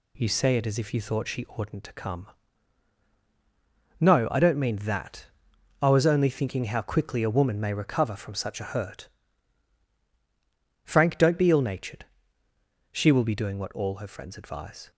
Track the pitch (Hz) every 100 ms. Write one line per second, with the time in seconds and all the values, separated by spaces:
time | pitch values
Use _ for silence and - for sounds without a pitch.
0 | _ - 113 - 135 123 110 107 107 117
1 | - 110 - - - - 104 104 - -
2 | 98 87 98 _ _ _ _ _ _ _
3 | _ _ _ _ _ _ _ _ _ _
4 | 170 151 113 131 170 143 131 101 104 98
5 | - - - _ _ _ _ _ 139 135
6 | 151 147 139 - 131 127 113 117 - -
7 | - 123 110 117 139 104 104 104 101 -
8 | 131 98 - 101 113 - - 127 90 -
9 | - _ _ _ _ _ _ _ _ _
10 | _ _ _ _ _ _ _ _ - 160
11 | 165 - 165 175 180 156 120 92 - -
12 | - _ _ _ _ _ _ _ _ -
13 | 156 131 113 104 107 98 95 - 98 98
14 | 101 - - 87 - 71 78 - -